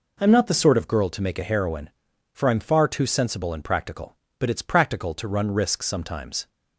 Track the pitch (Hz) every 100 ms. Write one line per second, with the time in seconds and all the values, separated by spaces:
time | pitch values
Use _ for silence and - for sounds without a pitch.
0 | _ _ 202 240 233 170 156 117 78 110
1 | 95 - 95 90 95 107 92 78 76 _
2 | _ _ _ - 135 113 - 156 151 -
3 | 131 - 123 92 90 80 - 87 - 78
4 | - _ _ _ 117 113 - 175 147 104
5 | 87 78 107 101 104 101 95 - - 92
6 | 82 80 64 - - _ _